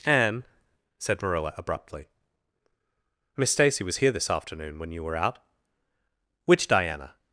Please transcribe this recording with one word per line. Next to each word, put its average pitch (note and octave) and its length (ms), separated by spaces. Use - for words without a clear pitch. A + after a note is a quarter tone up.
"Anne," B2 380
said - 240
Marilla E2 360
abruptly, - 500
"Miss C3+ 140
Stacy C#3+ 320
was F2+ 140
here C3+ 140
this F#2+ 180
afternoon D#2 500
when E2 120
you E2 120
were D#2+ 120
out F2+ 240
which F3 220
Diana." D#2+ 480